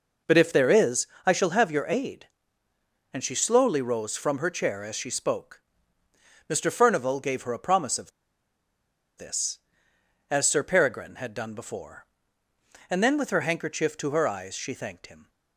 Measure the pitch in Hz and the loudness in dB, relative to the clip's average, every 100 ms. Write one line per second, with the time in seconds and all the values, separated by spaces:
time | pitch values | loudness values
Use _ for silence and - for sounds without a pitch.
0 | _ _ - 160 165 156 131 208 147 123 | _ _ 4 6 6 4 6 6 4 0
1 | - - - 180 190 196 196 147 - 240 | -6 -2 0 2 2 2 2 0 0 -4
2 | 240 90 - _ _ _ _ _ _ _ | -4 -10 -20 _ _ _ _ _ _ _
3 | _ 131 - 131 - 240 262 147 120 113 | _ -8 -6 -2 4 4 4 0 0 -4
4 | 107 - 151 139 175 - 160 101 104 110 | -4 -4 -4 -2 -4 -2 -4 -4 -8 -10
5 | 127 - - 110 - - _ _ _ _ | -8 -4 -2 -4 -8 -20 _ _ _ _
6 | _ _ _ _ _ 156 165 - 240 180 | _ _ _ _ _ -2 -2 4 4 4
7 | 127 139 139 131 123 117 - 185 127 - | -2 -2 -4 -6 -6 -8 2 2 2 -6
8 | - _ _ _ _ _ _ _ _ _ | -8 _ _ _ _ _ _ _ _ _
9 | _ _ 76 - - - _ _ _ _ | _ _ -8 -6 -6 -8 _ _ _ _
10 | _ _ _ 143 - 151 - 185 139 107 | _ _ _ 0 2 0 2 4 2 0
11 | 87 92 123 107 113 107 - 104 76 - | -16 -12 -12 -10 -10 -12 -10 -12 -12 -20
12 | _ _ _ _ _ _ _ - - 185 | _ _ _ _ _ _ _ -20 -6 2
13 | 233 294 262 180 143 165 156 - 156 - | 2 2 0 0 0 -4 -6 -2 -2 -2
14 | 147 156 139 98 95 - - 123 113 87 | -2 0 0 -2 -10 -10 -10 -8 -10 -12
15 | - 80 76 _ _ | -20 -20 -20 _ _